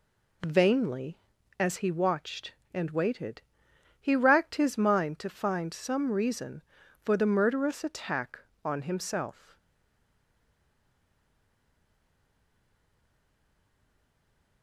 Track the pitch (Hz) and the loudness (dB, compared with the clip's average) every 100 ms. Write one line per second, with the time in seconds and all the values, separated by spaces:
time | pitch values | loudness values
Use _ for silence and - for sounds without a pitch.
0 | _ _ _ _ 170 160 180 262 196 127 | _ _ _ _ 0 4 6 4 0 -2
1 | 135 170 _ _ _ - 180 - 190 165 | -8 -12 _ _ _ -2 -2 0 -4 0
2 | 185 160 - - - _ _ 180 160 156 | 0 0 -6 -14 -14 _ _ -6 -4 0
3 | 190 247 113 - _ _ _ _ _ _ | -2 -2 -8 -10 _ _ _ _ _ _
4 | - 277 262 294 311 - 285 - 208 202 | 0 4 6 6 4 0 0 2 2 4
5 | 156 151 196 - 208 185 165 - - 262 | 0 -6 -10 -4 -2 -2 -4 -8 -4 -2
6 | 277 202 233 233 131 143 _ - - _ | 0 0 -2 -4 -10 -12 _ -20 -20 _
7 | - 208 214 202 214 269 277 285 311 - | -2 2 2 4 2 2 -2 -2 -8 -8
8 | - 143 123 - _ _ 151 143 139 180 | -6 -4 -6 -14 _ _ -6 -4 -4 -6
9 | - 196 127 - - _ _ _ _ _ | -4 -6 -6 -12 -20 _ _ _ _ _
10 | _ _ _ _ _ _ _ _ _ _ | _ _ _ _ _ _ _ _ _ _
11 | _ _ _ _ _ _ _ _ _ _ | _ _ _ _ _ _ _ _ _ _
12 | _ _ _ _ _ _ _ _ _ _ | _ _ _ _ _ _ _ _ _ _
13 | _ _ _ _ _ _ _ _ _ _ | _ _ _ _ _ _ _ _ _ _
14 | _ _ _ _ _ _ | _ _ _ _ _ _